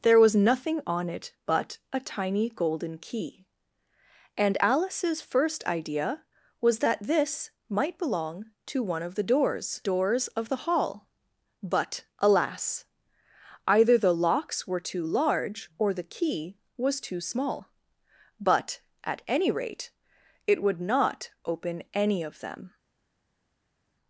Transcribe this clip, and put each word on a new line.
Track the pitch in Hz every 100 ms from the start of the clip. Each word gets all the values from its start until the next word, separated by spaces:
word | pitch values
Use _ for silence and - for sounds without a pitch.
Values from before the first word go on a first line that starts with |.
There | 226 226
was | 220
nothing | 202 202 262 - 320 190
on | 170 175
it | 175 - _
but | - 160 - - _
a | 262
tiny | 262 - 190 202 226
golden | 226 170 160 165 160
key, | - 240 156 _ _ _ _ _ _ _ _ _ _
and | - 202 196
Alice's | 208 269 370 - 339 311
first | - 254 311 - -
idea | 170 160 147 165 302 _ _ _ _
was | 233 220
that | 254 -
this | 208 330 294 - - _ _
might | 196 311 -
belong | 320 180 160 170 220 _ -
to | 262
one | 202 165
of | 175 190
the |
doors | 190 269 240 101 - -
doors | 202 185 190 247 -
of | - 226
the | 262
hall; | - 339 185 - _ _ _ _ _ _
but, | 180 180 - - _ _
alas! | 208 196 143 180 - - - _ _ _ _ _ - - -
either | 214 226 240
the | 190
locks | 170 170 196 214 - -
were | 180
too | - 185
large, | 160 202 254 175 131 208 - -
or | 208
the | 180 165
key | - 330 180 160 - _ -
was | 262 269
too | - 175
small, | - 240 277 - - _ _ _ _ _ _ _
but, | 190 151 - - _ _
at | - - -
any | 285 359
rate, | 147 - - - _ _ _ _ _ -
it | 202
would | 202 170
not | 180 262 214 - - _
open | - 165 175 170 -
any | 202 208 196
of | 156 -
them. | - - 185 _ _ _ _ _ _ _ _ _ _ _ _ _